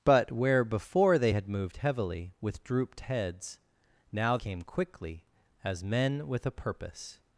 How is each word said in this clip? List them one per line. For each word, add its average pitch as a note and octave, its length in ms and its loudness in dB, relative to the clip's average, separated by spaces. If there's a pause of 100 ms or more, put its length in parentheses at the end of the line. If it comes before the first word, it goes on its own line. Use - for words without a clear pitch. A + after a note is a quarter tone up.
But C3 280 6
where B2+ 320 2
before E3 560 2
they A#2 140 4
had G2+ 180 0
moved G2 280 -4
heavily, F2+ 600 -4
with G#2+ 240 -6
drooped B2+ 380 -4
heads, F#2+ 560 -6 (560)
now A#2 240 0
came G2 260 -6
quickly, E2 640 -6 (360)
as F#2 220 -4
men B2+ 440 0
with B2+ 180 -4
a C3 60 0
purpose. - 680 -10 (180)